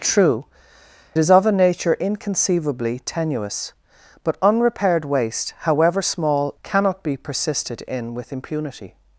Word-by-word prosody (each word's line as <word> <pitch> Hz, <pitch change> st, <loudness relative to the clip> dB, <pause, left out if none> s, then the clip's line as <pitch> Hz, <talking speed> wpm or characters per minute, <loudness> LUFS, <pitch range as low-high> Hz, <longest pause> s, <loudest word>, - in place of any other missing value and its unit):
True, -, -, +3 dB, 0.7 s
is 160 Hz, +2 st, +3 dB
of 190 Hz, +3 st, +8 dB
a 220 Hz, -, +4 dB
nature 180 Hz, -3 st, +3 dB
inconceivably 170 Hz, -, -1 dB
tenuous; 140 Hz, -11 st, -4 dB, 0.5 s
but -, -, -2 dB
unrepaired 200 Hz, -5 st, +3 dB
waste, 130 Hz, -6 st, -2 dB
however 165 Hz, +4 st, +3 dB
small 150 Hz, -6 st, 0 dB
cannot 195 Hz, -1 st, 0 dB
be 145 Hz, -3 st, -3 dB
persisted 135 Hz, -2 st, -3 dB
in 120 Hz, -2 st, -7 dB
with 125 Hz, +3 st, -10 dB
impunity. 135 Hz, -, -8 dB
155 Hz, 120 wpm, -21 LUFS, 130-185 Hz, 0.7 s, of